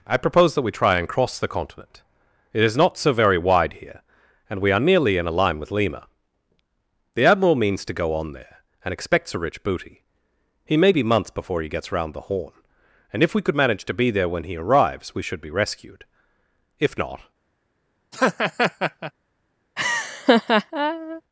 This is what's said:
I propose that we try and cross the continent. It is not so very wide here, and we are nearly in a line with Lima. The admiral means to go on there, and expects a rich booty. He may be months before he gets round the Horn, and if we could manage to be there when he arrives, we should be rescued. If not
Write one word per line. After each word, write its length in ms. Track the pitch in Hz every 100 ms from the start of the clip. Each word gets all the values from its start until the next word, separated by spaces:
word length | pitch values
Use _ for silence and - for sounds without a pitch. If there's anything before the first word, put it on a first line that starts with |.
I 120 | - 123
propose 380 | 160 175 175
that 60 | 147
we 100 | 117
try 260 | - 110 90
and 120 | 85
cross 280 | - 123 -
the 100 | 104
continent. 540 | 92 85 - - - _ _ _ _ _
It 100 | 110
is 140 | 110 117
not 200 | 175 -
so 160 | 156
very 240 | 117 104 90
wide 360 | 87 90 80
here, 280 | - - - _ _ _ _ _
and 100 | 98
we 120 | 98
are 80 | 98
nearly 380 | 147 190 127 92
in 100 | 85
a 100 | 85
line 220 | 95 76
with 120 | 78
Lima. 360 | 101 98 62 - _ _ _ _ _ _ _ _ _ _
The 100 | -
admiral 300 | 143 196 185
means 300 | 143 104 95
to 80 | -
go 200 | 90 82
on 200 | 80 78
there, 240 | 65 - - _ _
and 100 | 95
expects 420 | 90 - 170 -
a 40 | 98
rich 240 | 82 -
booty. 380 | 101 90 - - _ _ _ _ _ _
He 100 | _
may 160 | 156 185
be 140 | 185
months 260 | 113 113 92
before 320 | - - 85
he 60 | 78
gets 240 | 82 -
round 220 | 90 80
the 140 | 78 -
Horn, 260 | 98 78 _ _ _ _ _ _
and 100 | 107
if 120 | 165
we 80 | 214
could 140 | 185
manage 300 | 147 135 101 -
to 80 |
be 160 | 92 123
there 180 | 101 90
when 160 | 85
he 120 | 80 82
arrives, 580 | 87 139 92 67 -
we 80 | -
should 180 | - 87
be 100 | 78
rescued. 540 | 85 104 - 110 - - _ _ _ _ _ _ _
If 180 | 151 -
not 320 | 69 67 - _ _ _ _ _ _ _ _ - 247 - 214 - 220 _ 175 _ 156 _ _ _ _ _ _ - 988 932 - - - 233 - 220 - 311 294 330 320 330 _